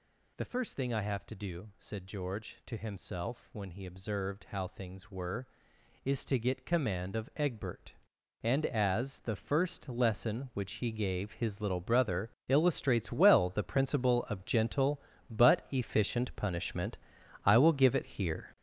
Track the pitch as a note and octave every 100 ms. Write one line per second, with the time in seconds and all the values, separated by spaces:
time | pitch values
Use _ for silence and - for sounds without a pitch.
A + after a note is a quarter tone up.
0 | _ _ _ - A2+ B3 A#3+ - B2+ A2+
1 | G2+ G2+ - G2 G2+ E2+ G#2 - - G2+
2 | F#2+ G2+ F#2 G2+ - - - A2 A2 G2
3 | - F2+ F#2 B2 - G#2+ G2 F2+ F#2 F#2
4 | G#2+ G#2 F#2+ F#2+ - G2+ F2+ - F#2 F#2
5 | - F#2+ F2+ G#2+ C3 _ _ _ _ _
6 | C3+ C#3 - B2+ A#2+ C3 - E3+ B2+ F2+
7 | F#2 A2 A2 - D3 A2+ F#2+ - - -
8 | _ _ _ _ A2+ C#3 - A#2 G2+ G2
9 | C3+ - - G#2 - D3+ F3+ - - A#2+
10 | A#2 G#2 A2+ A2 C3+ - G2 - A#2+ A2
11 | G2 F2+ G2+ - A#2 G2+ G#2 F2+ F#2+ A#2+
12 | A#2+ F2+ A2 _ - C#3 E3+ - - A#2
13 | - A#2+ G3 B2+ F2+ G2+ - C#3 C3+ C3+
14 | B2+ A#2+ - F#2+ - A2+ A2+ - C3+ D3
15 | - - _ A2+ A#2+ F3 - C3 - A2
16 | G2+ - B2+ - G2 F2 - F2+ F#2+ -
17 | - - - - - A2 D#3 C#3+ C3 C3
18 | - - F2 E2+ - _